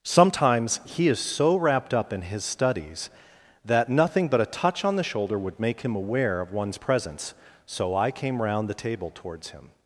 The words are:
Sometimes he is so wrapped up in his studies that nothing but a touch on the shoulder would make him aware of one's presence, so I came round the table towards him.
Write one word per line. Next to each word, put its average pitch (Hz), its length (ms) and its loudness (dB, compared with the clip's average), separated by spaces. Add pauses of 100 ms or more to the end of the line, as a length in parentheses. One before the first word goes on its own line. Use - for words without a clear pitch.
Sometimes 127 800 4
he 170 220 0
is 131 120 4
so 160 360 2
wrapped 147 380 0
up 113 180 0
in 95 120 -6
his 95 200 -8
studies 82 640 -4 (540)
that 117 260 2
nothing 165 380 4
but 131 140 4
a 110 40 4
touch - 380 -2
on 196 120 0
the 190 80 -2
shoulder 104 360 -2
would 95 220 -6
make 117 220 -2
him 117 140 -2
aware 101 440 -2
of 92 140 -6
one's 101 240 -4
presence, - 580 -2 (320)
so 92 300 -2
I 107 160 2
came 131 300 -4
round 107 280 0
the 101 60 -4
table 101 380 -6
towards 85 380 -12
him. 73 200 -20 (160)